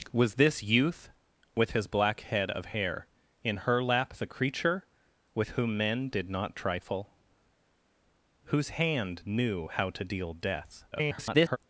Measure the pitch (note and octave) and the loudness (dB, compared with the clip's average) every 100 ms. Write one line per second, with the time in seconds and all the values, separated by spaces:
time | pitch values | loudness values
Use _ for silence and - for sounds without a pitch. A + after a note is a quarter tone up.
0 | - A#2 A#2+ A#2+ D3+ - G#2 A#2 D3 - | -2 2 4 6 4 4 2 4 4 -2
1 | - - _ _ _ - A2+ A#2 G2+ G#2 | -18 -20 _ _ _ 0 2 0 0 2
2 | G#2 G#2+ - G#2+ F#2+ F#2 - A2 F#2+ - | 2 0 -2 -2 0 -4 -4 -4 -4 -4
3 | - _ _ _ A#2 G2+ - B2 B2+ B2 | -10 _ _ _ -4 -2 0 0 2 0
4 | C3 - A2 - C3 - E3+ F#3 _ _ | 0 -6 -8 -2 -2 0 0 -2 _ _
5 | _ _ _ - G#2+ - A#2 G#2+ G#2+ A#2 | _ _ _ -2 -2 0 0 2 0 0
6 | C3 G#2 F2+ F#2 G2+ - G2 F2 - G2 | -2 -4 -2 -4 -4 -2 -2 -2 -4 -6
7 | G2+ _ _ _ _ _ _ _ _ _ | -6 _ _ _ _ _ _ _ _ _
8 | _ _ _ _ - D3 D3 - E3 D3 | _ _ _ _ -2 0 0 -2 0 0
9 | F#2+ F2 G2 A2 B2 F#2 D#2+ - F#2+ - | -2 -6 -2 0 0 0 -2 -2 -2 -4
10 | F#2+ F#2+ F2 E2 G2 D#2+ - - - - | -6 -4 -4 -4 -4 -4 -8 -20 -10 -4
11 | D3+ - - C#3+ E3 B2+ | -4 -4 0 2 2 0